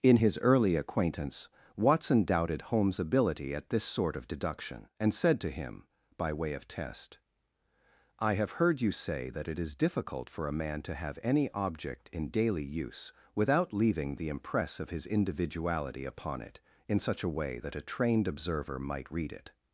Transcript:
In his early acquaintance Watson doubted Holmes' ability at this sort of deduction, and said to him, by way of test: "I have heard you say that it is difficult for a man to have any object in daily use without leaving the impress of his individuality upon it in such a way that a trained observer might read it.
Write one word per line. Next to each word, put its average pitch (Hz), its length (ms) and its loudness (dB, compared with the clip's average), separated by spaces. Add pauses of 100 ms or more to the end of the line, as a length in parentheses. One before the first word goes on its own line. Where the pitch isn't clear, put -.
In 127 140 10
his 110 220 4
early 117 400 6
acquaintance - 720 -2 (260)
Watson 120 480 4
doubted 82 380 2
Holmes' 101 380 2
ability 80 540 2
at 73 140 -6
this 113 160 0
sort 82 320 -2
of 67 120 -8
deduction, 69 600 -6 (100)
and 107 160 2
said 160 280 4
to 82 80 -2
him, 65 380 -8 (280)
by 80 160 0
way 76 220 -2
of 69 120 -10
test: - 520 -10 (1000)
"I 107 180 2
have 104 260 -2
heard 170 180 2
you 107 120 2
say 67 400 -4
that 76 140 -6
it 80 140 -4
is 78 140 -4
difficult 101 560 -2
for 78 180 -6
a 73 80 -2
man 78 280 -4
to 82 100 -6
have 76 280 -8
any 139 300 2
object 82 600 -6
in 80 160 -2
daily 107 340 0
use 71 480 -6 (240)
without 135 380 2
leaving 82 420 2
the 78 140 -4
impress 78 500 -2
of 82 80 -6
his 80 180 -6
individuality 82 1000 0
upon 65 340 -6
it - 220 -14 (260)
in 101 100 4
such - 240 0
a 85 120 -2
way 69 260 -4
that 78 160 -8
a 73 60 -6
trained 117 440 2
observer 76 540 -4
might 69 320 -6
read 78 220 -4
it. - 180 -16 (220)